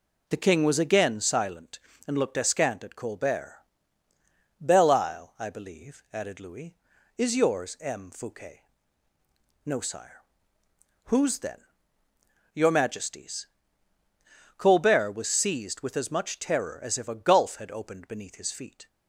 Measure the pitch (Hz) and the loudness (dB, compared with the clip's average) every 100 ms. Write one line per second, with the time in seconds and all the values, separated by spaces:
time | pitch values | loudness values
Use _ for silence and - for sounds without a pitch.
0 | _ _ _ 165 190 170 151 147 156 196 | _ _ _ 0 4 4 4 2 4 4
1 | 156 107 - 127 98 82 82 - _ _ | 4 0 0 0 -2 -6 -16 -20 _ _
2 | - 143 131 131 123 - 151 104 104 - | -4 -2 0 0 -2 2 0 0 -14 -10
3 | 120 101 139 104 69 - _ _ _ _ | -10 -4 -2 -2 -6 -20 _ _ _ _
4 | _ _ _ _ _ _ 143 185 160 131 | _ _ _ _ _ _ 4 6 8 4
5 | 82 85 87 _ 110 104 95 80 107 - | 2 -8 -16 _ -10 -10 -14 -16 -20 -20
6 | _ 110 101 95 92 92 165 _ _ _ | _ -10 -8 -6 -6 -6 -14 _ _ _
7 | _ - 247 240 190 98 90 - 147 107 | _ -2 0 4 2 2 -6 -8 -6 -6
8 | 95 - 113 - 92 - _ _ _ _ | -10 -12 -12 -12 -18 -18 _ _ _ _
9 | _ _ _ _ _ _ 147 131 - - | _ _ _ _ _ _ -6 -6 -6 -10
10 | 60 - _ _ _ _ _ _ _ _ | -16 -20 _ _ _ _ _ _ _ _
11 | - 247 285 - - 57 _ _ _ _ | 0 2 2 -2 -8 -10 _ _ _ _
12 | _ _ _ _ _ - 160 156 123 - | _ _ _ _ _ 2 2 4 0 -4
13 | - - 67 - - _ _ _ _ _ | -10 -10 -14 -14 -14 _ _ _ _ _
14 | _ _ _ - _ _ 196 180 214 175 | _ _ _ -20 _ _ 6 6 6 4
15 | 104 104 110 - 202 147 98 - 131 147 | 2 -6 -2 0 0 -2 -6 -8 -6 -4
16 | 123 160 - - - 151 90 - 123 131 | -4 -6 -6 -12 -2 -2 -2 -10 -6 -6
17 | 117 113 - 185 - - 107 107 107 95 | -6 -2 6 6 4 -6 -10 -10 -10 -16
18 | 85 107 95 - 90 - 131 _ - _ | -12 -12 -12 -10 -10 -10 -16 _ -20 _